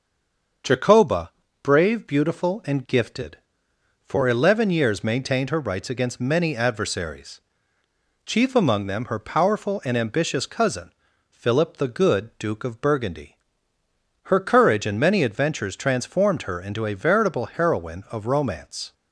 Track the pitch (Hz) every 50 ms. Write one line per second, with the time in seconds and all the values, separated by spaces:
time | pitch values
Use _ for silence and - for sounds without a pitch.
0 | _ _ _ _ _ _ _ _ _ _ _ _ - - 135 - - - 208 226
1 | 214 123 101 87 82 - _ _ _ _ _ _ - 139 139 151 175 208 233 220
2 | - - 143 143 151 165 156 - - 175 190 233 - - 143 139 123 - - 123
3 | 110 - _ - - 71 - _ _ _ _ _ _ _ _ _ _ _ _ _
4 | _ _ - 143 131 127 120 117 139 175 214 220 233 196 175 160 147 113 104 95
5 | - 110 113 135 131 - 135 127 135 131 156 165 135 104 92 98 - - 131 113
6 | 127 123 - - 123 131 151 175 175 160 143 113 117 123 113 107 104 - - 101
7 | 87 78 71 69 69 - - - _ _ _ _ _ _ _ _ _ _ _ _
8 | _ _ _ _ _ - - 220 254 262 - 240 190 131 107 101 101 98 98 107
9 | 123 - 120 104 _ - - 156 175 202 214 202 - 208 196 208 - 131 120 120
10 | 117 107 - 160 165 - - 139 - - - - 233 202 120 90 85 - _ _
11 | _ _ _ _ _ _ _ _ - 120 120 135 170 165 _ - 143 127 110 -
12 | 190 180 117 98 107 113 _ _ - 107 110 - - 127 113 _ - 143 151 135
13 | 120 95 82 80 73 - _ _ _ _ _ _ _ _ _ _ _ _ _ _
14 | _ _ _ _ _ - 190 190 190 - - 254 233 170 110 107 - 107 101 107
15 | 135 175 214 202 147 117 98 - 139 156 151 - 113 98 - - - 139 127 123
16 | - - - 180 196 208 180 - - - 90 87 92 101 104 110 110 107 104 92
17 | - 156 190 220 220 190 - 131 113 - - - 170 170 139 92 85 82 80 92
18 | - - - 110 101 113 135 147 147 113 85 - - _ - - - - _ _
19 | _ _